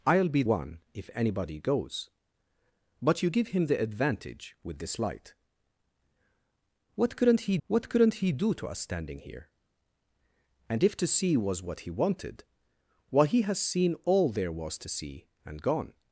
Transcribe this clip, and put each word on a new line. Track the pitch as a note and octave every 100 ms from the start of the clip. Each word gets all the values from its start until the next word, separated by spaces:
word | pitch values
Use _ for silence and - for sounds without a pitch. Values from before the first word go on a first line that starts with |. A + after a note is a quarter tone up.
"I'll | - F3+ F3+
be | C#3+
one, | A#2 G2+ C#2 E2 _
if | - -
anybody | A#2 A2+ G2 D#2+ D#2
goes! | B2+ C#3 C2 - - _ _ _ _ _ _ _ _ _
But | C3+ E3
you | F3
give | F#3+ A3+
him | F#3 D#3
the | C#3
advantage | A2 G#2 C#3+ A2+ - A#1 - _
with | - D2
this | D#2+ -
light. | G#2+ A#1 - _ _ _ _ _ _ _ _ _ _ _ _ _ _ _ _
What | - A#3+ -
couldn't | A#3+ A#3
he | - F#3+ -
what | A3+ -
couldn't | A#3 A3+
he | - F#3
do | C3 G#3+
to | - -
us | -
standing | - F2 D2 C#2+
here! | - - - _ _ _ _ _ _ _ _ _ _ _ _
And | A2+
if | F#3+ -
to | E3+
see | - F#3 C#3
was | G2 F#2
what | F2+ E2
he | F2+
wanted, | F2 F3 - - - _ _ _ _ _ _ _
why | C3+ D3
He | A#3+
has | G3+ F#3+
seen | - F3+ F3+ D#3+
all | - G3 D#3
there | G#2+ F2+
was | E2 D#2+ -
to | -
see | - D2+ C#2+ _ _
and | - D#2
gone." | A#2+ D#3 C2 _ _